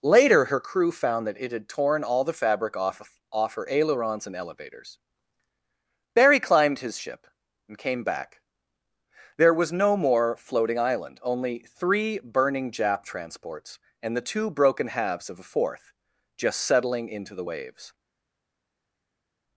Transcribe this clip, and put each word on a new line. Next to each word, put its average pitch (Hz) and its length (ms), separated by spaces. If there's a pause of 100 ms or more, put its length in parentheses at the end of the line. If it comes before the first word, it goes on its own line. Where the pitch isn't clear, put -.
Later 185 420
her 135 140
crew 175 320
found 117 360
that 104 120
it 123 120
had 113 180
torn 147 340
all 123 200
the 156 100
fabric 107 420
off - 440 (120)
off 110 220
her 107 160
ailerons 127 560
and 95 100
elevators. 76 640 (1200)
Barry 277 240
climbed 147 400
his 120 180
ship, - 320 (400)
and 107 100
came 127 280
back. 76 360 (960)
There 165 160
was 160 180
no 202 240
more 117 400
"floating 117 420
island", 104 440
only 123 380
three 208 580
burning 131 540
Jap 101 320
transports 82 760 (240)
and 113 120
the 120 140
two 214 220
broken 139 380
halves 101 420
of 90 100
a 90 40
fourth, - 500 (420)
just 113 240
settling 123 480
into 104 260
the 90 120
waves. 73 500 (1600)